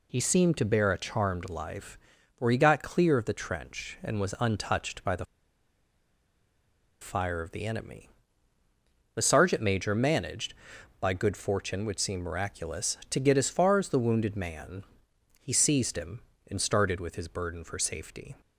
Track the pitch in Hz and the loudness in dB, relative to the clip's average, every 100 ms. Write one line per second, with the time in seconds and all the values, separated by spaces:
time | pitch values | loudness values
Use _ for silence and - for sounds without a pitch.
0 | _ 127 - 185 180 160 107 110 104 90 | _ -2 2 6 6 4 2 4 4 2
1 | - 110 98 90 - 80 80 92 - - | -2 0 0 0 -6 -6 -8 -10 -12 -20
2 | _ _ _ _ 120 123 151 147 - - | _ _ _ _ 2 6 6 4 0 2
3 | 175 131 110 101 - 82 65 - - - | 4 4 2 -4 -4 -6 -8 -12 -12 -10
4 | - 107 95 - 120 107 - 92 - - | -6 -2 -2 0 0 0 0 -2 -2 -6
5 | - 90 92 _ _ _ _ _ _ _ | -4 -2 -6 _ _ _ _ _ _ _
6 | _ _ _ _ _ _ _ _ _ _ | _ _ _ _ _ _ _ _ _ _
7 | - 101 90 85 82 - 107 110 - - | -6 -2 -2 -4 -6 -6 -4 -6 -8 -16
8 | - _ _ _ _ _ _ _ _ _ | -20 _ _ _ _ _ _ _ _ _
9 | _ - - 135 180 - 107 95 107 104 | _ -2 4 6 6 4 2 2 0 0
10 | 131 156 82 110 - - - - - _ | 2 0 -2 -8 -10 -12 -20 -20 -20 _
11 | 95 95 107 98 - 95 - 95 107 95 | -2 2 0 0 -2 -2 -2 -4 -4 -4
12 | - 95 87 82 101 - 80 78 - - | -4 -4 -4 -4 -6 -6 -8 -4 -4 -6
13 | - 147 135 139 - - 185 202 180 139 | -4 0 4 4 2 2 4 4 2 0
14 | 117 113 107 104 87 78 - 92 - _ | 2 2 0 -4 -6 -8 -12 -14 -14 _
15 | _ _ _ _ - 120 - 143 117 - | _ _ _ _ -2 2 4 4 0 -4
16 | 80 113 - _ - 101 - 107 98 87 | -10 -14 -16 _ -8 -4 0 2 2 0
17 | 85 - 82 - 85 85 82 - - - | -4 -8 -10 -6 -8 -8 -10 -6 -4 -6
18 | - - - - _ | -12 -14 -14 -18 _